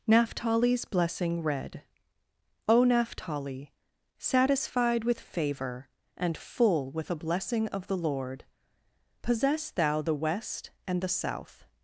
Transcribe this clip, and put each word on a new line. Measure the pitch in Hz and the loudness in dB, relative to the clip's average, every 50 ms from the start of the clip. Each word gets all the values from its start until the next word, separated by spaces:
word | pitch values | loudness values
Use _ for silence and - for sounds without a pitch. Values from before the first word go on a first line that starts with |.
| _ | _
Naphtali's | - 220 226 240 - - - - 233 226 226 240 247 247 247 - | 6 6 6 4 2 -4 -6 -2 0 2 4 4 4 2 0 -2
blessing | - - 180 170 165 - - 180 170 170 170 160 | 0 0 2 2 2 0 -2 -2 -2 -2 0 0
read: | 156 143 135 131 135 - 147 - _ _ _ _ _ _ _ _ _ _ _ _ _ _ _ _ | 0 -2 -2 -4 -8 -10 -14 -16 _ _ _ _ _ _ _ _ _ _ _ _ _ _ _ _
"O | - 226 240 254 | 4 6 6 6
Naphtali, | 247 240 240 233 - - - - - 156 147 139 139 131 131 143 - _ _ _ _ _ _ _ _ _ | 6 4 4 2 0 -6 -10 -6 -4 -4 -4 -4 -6 -8 -8 -12 -14 _ _ _ _ _ _ _ _ _
satisfied | _ - - - 254 262 277 277 269 - - - 254 240 240 240 233 220 | _ -4 2 2 4 4 4 2 0 -2 -4 -2 0 0 2 0 0 2
with | 233 233 - | 0 0 -2
favor, | - - - 175 156 143 143 - 135 127 123 123 131 _ _ _ _ _ _ | -4 -8 -4 -2 -2 -2 -2 -4 -4 -6 -6 -8 -12 _ _ _ _ _ _
and | - 180 170 160 | -2 -2 -2 -2
full | - - - - - 240 214 175 151 131 135 | -4 -10 -18 0 2 4 4 4 2 0 -2
with | 147 160 156 - | -4 -6 -4 -4
a | 175 | -6
blessing | 151 165 160 170 190 - - 240 220 220 214 | -4 -2 -2 -2 -2 -2 -2 -2 -2 -2 -2
of | - 196 180 | -4 -6 -4
the | - 196 | -4 -4
Lord: | 180 165 156 143 135 131 127 131 135 - _ _ _ _ _ _ _ _ _ _ _ _ _ _ _ | -2 0 -2 -2 -2 -4 -6 -8 -10 -14 _ _ _ _ _ _ _ _ _ _ _ _ _ _ _
possess | - - 240 220 269 269 302 311 - - | 0 0 0 2 2 0 0 -2 -4 -6
thou | _ - 160 147 151 156 | _ 0 0 2 2 0
the | 147 160 156 | 0 0 0
west | 139 151 156 170 214 - - - - - - _ _ _ | 0 0 -2 -2 -2 -4 -8 -12 -12 -12 -16 _ _ _
and | - 180 180 | -2 -2 -2
the | 180 | 0
south." | 180 - - - 135 117 110 - - - _ - _ _ _ | -2 -4 -4 -4 -4 -6 -6 -10 -12 -20 _ -20 _ _ _